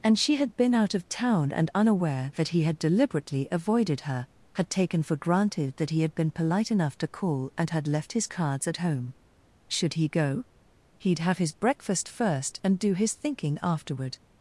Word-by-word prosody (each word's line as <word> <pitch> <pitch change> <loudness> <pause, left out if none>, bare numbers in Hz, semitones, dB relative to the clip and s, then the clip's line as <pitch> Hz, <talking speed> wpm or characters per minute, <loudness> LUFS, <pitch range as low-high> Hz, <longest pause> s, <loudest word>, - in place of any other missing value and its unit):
And 220 0 +6
she 300 +7 +4
had 280 -7 -1
been 245 0 +5
out 215 -4 +3
of 185 -3 -3
town 210 - +1
and 160 +1 +1
unaware 175 -11 +2
that 160 -1 0
he 170 -2 +2
had 160 -1 0
deliberately 160 - +1
avoided 175 - +1
her. 130 -4 -5 0.3
Had 185 -3 -1
taken 175 -3 +1
for 160 +2 -1
granted 170 -4 +1
that 160 -1 -2
he 160 0 +2
had 160 -1 0
been 160 -2 0
polite 175 +8 0
enough 165 -11 +1
to 160 - -2
call 140 -7 -3
and 165 -1 -1
had 160 -2 -2
left 150 +1 -2
his 225 -3 0
cards 145 -7 -2
at 165 -2 -1
home. 135 -7 -3 0.5
Should 165 -4 0
he 160 -2 +1
go? 155 - 0 0.5
He'd 180 -5 +1
have 180 +2 +1
his 170 -5 0
breakfast 210 - 0
first 160 - -1
and 190 -1 +3
do 200 -1 +2
his 215 +3 +2
thinking 170 - -3
afterward. 145 -6 -3
165 Hz, 195 wpm, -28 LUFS, 150-200 Hz, 0.5 s, And